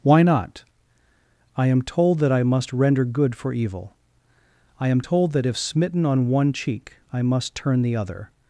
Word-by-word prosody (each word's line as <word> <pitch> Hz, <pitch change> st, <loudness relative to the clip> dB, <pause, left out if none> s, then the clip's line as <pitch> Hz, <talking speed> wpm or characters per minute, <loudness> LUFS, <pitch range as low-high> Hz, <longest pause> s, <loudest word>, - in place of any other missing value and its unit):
Why 150 Hz, +4 st, +7 dB
not? 160 Hz, -, +1 dB, 0.9 s
I 130 Hz, 0 st, +1 dB
am 130 Hz, 0 st, +3 dB
told 170 Hz, +5 st, +1 dB
that 145 Hz, -3 st, +2 dB
I 130 Hz, -1 st, +2 dB
must 130 Hz, +1 st, 0 dB
render 135 Hz, +1 st, +2 dB
good 125 Hz, +1 st, -1 dB
for 130 Hz, +3 st, -6 dB
evil. 105 Hz, -5 st, -6 dB, 0.9 s
I 130 Hz, -, -2 dB
am 130 Hz, 0 st, +2 dB
told 175 Hz, +5 st, 0 dB
that 140 Hz, -3 st, 0 dB
if 125 Hz, -3 st, -2 dB
smitten 170 Hz, +4 st, -1 dB
on 130 Hz, -3 st, +1 dB
one 140 Hz, +2 st, +2 dB
cheek 135 Hz, -4 st, -7 dB, 0.2 s
I 125 Hz, -1 st, -3 dB
must 125 Hz, 0 st, -1 dB
turn 130 Hz, -3 st, 0 dB
the 120 Hz, -1 st, -1 dB
other. 105 Hz, -1 st, -7 dB
130 Hz, 185 wpm, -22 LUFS, 125-145 Hz, 0.9 s, Why